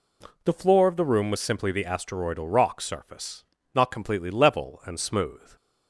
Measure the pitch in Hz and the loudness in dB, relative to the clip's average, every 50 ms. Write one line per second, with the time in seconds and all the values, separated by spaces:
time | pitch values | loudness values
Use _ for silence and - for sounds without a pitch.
0 | _ _ _ _ - - _ _ _ 180 165 - - 185 190 190 185 185 175 170 | _ _ _ _ -20 -20 _ _ _ -4 -4 0 4 4 6 6 6 4 2 0
1 | 170 143 117 107 104 104 101 - - - 110 95 - 98 90 98 98 - 92 90 | 0 2 2 2 2 0 -2 -4 -2 -4 -4 -2 -2 -2 -2 -2 -2 -2 -4 -6
2 | - - 98 92 90 85 82 80 80 82 95 120 113 - - - - - - 73 | -6 -8 -6 -4 -4 -4 -4 -6 -6 0 4 4 4 4 0 -8 -8 -8 -8 -10
3 | - _ - - - - - - _ _ _ _ _ _ _ 131 127 - - 113 | -12 _ -16 -14 -14 -14 -14 -16 _ _ _ _ _ _ _ 0 0 0 -2 -10
4 | 98 - 107 95 85 90 95 113 143 147 - - 67 65 76 - - - 87 80 | -4 -4 -4 -4 -4 -6 0 4 4 4 4 0 -8 -8 -14 -16 -12 -12 -10 -8
5 | - - - 104 87 65 62 - _ _ - _ _ _ _ _ _ | -8 -4 -2 -2 -2 -2 -8 -16 _ _ -20 _ _ _ _ _ _